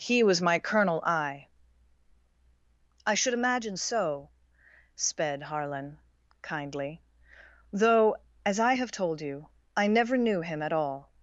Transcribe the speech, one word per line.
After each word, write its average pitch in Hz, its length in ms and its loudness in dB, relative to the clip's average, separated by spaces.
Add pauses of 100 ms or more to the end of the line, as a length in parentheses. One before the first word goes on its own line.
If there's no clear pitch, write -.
He 240 200 4
was 185 180 4
my 170 160 2
Colonel 175 480 2
I" 147 400 -2 (1600)
"I 220 80 2
should 240 220 0
imagine 240 420 -2
so," 156 520 -2 (680)
sped 147 480 -4
Harlan, 147 560 -6 (420)
kindly, 143 640 -8 (680)
"though, 220 460 4 (260)
as 202 160 0
I 233 140 4
have 254 220 -2
told 160 280 -2
you, 147 280 -8 (260)
I 208 140 2
never 233 280 4
knew 220 240 2
him 160 220 -6
at 156 80 -4
all." 143 380 -2 (140)